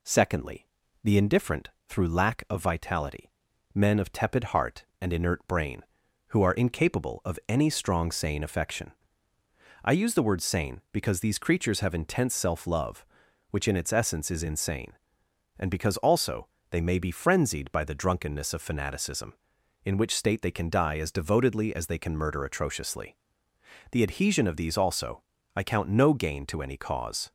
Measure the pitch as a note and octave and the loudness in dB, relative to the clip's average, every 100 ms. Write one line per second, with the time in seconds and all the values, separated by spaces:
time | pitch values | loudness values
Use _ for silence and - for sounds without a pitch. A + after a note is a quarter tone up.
0 | - - G2+ E2 C2 - _ _ _ _ | 2 2 4 0 -6 -14 _ _ _ _
1 | A2 G2+ G#2 F#3+ - D2+ - _ _ - | 4 4 6 2 0 -6 -6 _ _ 0
2 | F2 F2 G2+ A2+ - G2 F2+ E2 - F2 | 2 4 2 0 -6 -2 0 -2 -2 -4
3 | D2 - _ _ _ _ _ G2+ G#2 G#2 | -4 -8 _ _ _ _ _ 2 4 4
4 | F#2+ - A2 B2+ - E2 A#1+ - _ _ | 0 -2 0 0 0 0 0 -6 _ _
5 | F2+ E2+ F2 F2 - F2+ D2 A1+ _ _ | -2 0 2 0 0 -2 -2 -6 _ _
6 | _ _ _ A2 F#2 G2+ B2 - E3+ G2 | _ _ _ 4 4 4 0 2 0 0
7 | C#2 A1+ - E2+ - A#2+ D3+ - - F2 | -4 -6 -6 -6 -2 2 2 2 0 2
8 | E2 - D#2+ D2 D2+ - D2+ - - _ | 2 -2 -2 -2 -2 -2 -4 -6 -12 _
9 | _ _ _ _ _ _ - - G2+ D#3+ | _ _ _ _ _ _ -20 -2 2 4
10 | A3+ F3 A2+ F#2 - F#2+ C#2+ B1 _ G#2 | 4 4 4 2 0 -2 -2 -8 _ -2
11 | A2 F#2 A2 G2+ - F3 - G2 F#2+ E2 | 0 0 0 0 2 2 2 0 0 -2
12 | D#2+ - B2+ - F#2 E2 - E2 B1 - | -4 -2 -2 0 -2 -2 -2 -2 -2 -8
13 | _ _ _ _ _ G2+ - F#2+ D#2+ A2 | _ _ _ _ _ -2 0 0 2 0
14 | A#2 D#2+ - E2+ E2 D2+ - C#2 - _ | 0 -4 -4 -4 -4 -4 -4 -6 -8 _
15 | _ _ _ _ _ - F#2+ F2+ G#2+ F#2 | _ _ _ _ _ -6 -4 0 0 2
16 | C#3 E3+ - A#1 - _ _ E2+ E2+ F2+ | 2 2 0 -6 -10 _ _ -2 0 0
17 | F2+ - E3+ F#3 C3+ D#2 C2 D#2+ D2+ D2 | -2 0 2 4 2 -2 -4 -4 -4 -2
18 | F#2 F2+ D2+ D2 - E2 - D2+ C#2 - | 0 0 -4 -6 -6 -8 -6 -4 -4 -6
19 | - C2+ G#1 _ _ _ _ _ G2 G2 | -8 -8 -10 _ _ _ _ _ -4 0
20 | A2+ - G#2+ A2 F2+ - E2+ G2 D#2+ D#2 | 0 0 0 0 -2 -4 0 0 0 -2
21 | D#2 - D2+ G#2+ B2+ G#2+ G#2+ - E2 E2 | -4 -4 2 4 4 0 -2 -4 -6 -4
22 | - D#2+ D#2 C#2+ C#2 - C#2+ - C2+ - | -4 -2 -2 -4 -6 -4 -4 -4 -8 -8
23 | G1+ _ _ _ _ _ _ - - A#2+ | -12 _ _ _ _ _ _ -20 -4 2
24 | A2 - G3 F3+ G#2 D#2 E2 G2+ F#2+ - | 2 4 2 4 2 0 -2 0 0 0
25 | B1 A#1 _ _ _ - F#2+ G#2+ F2 G#2+ | -6 -10 _ _ _ -6 -2 -2 2 4
26 | C#3+ C#3+ E2 C#2+ C#2 D#2 C2+ C#2 - C2+ | 4 4 -2 -4 -6 -6 -6 -8 -4 -4
27 | A1+ - - | -4 -8 -8